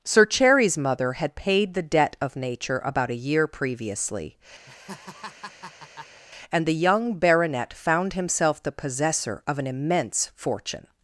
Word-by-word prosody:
Sir 215 -1 +7
Cherry's 240 - +5
mother 130 -2 -1
had 150 +2 -5
paid 195 -1 0
the 185 - -2
debt 155 -2 +2
of 140 -1 -5
nature 130 0 -4
about 135 -3 -2
a 120 0 -7
year 155 +4 +1
previously; 120 -8 -6 2.1
and 170 0 +1
the 160 0 +1
young 195 +6 +1
baronet 165 -7 +2
found 175 +3 0
himself 165 -4 0
the - - -5
possessor 155 +3 -3
of 145 0 -4
an 135 - -4
immense 150 +6 -1
fortune. - - -6
155 Hz, 135 wpm, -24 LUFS, 135-180 Hz, 2.1 s, Sir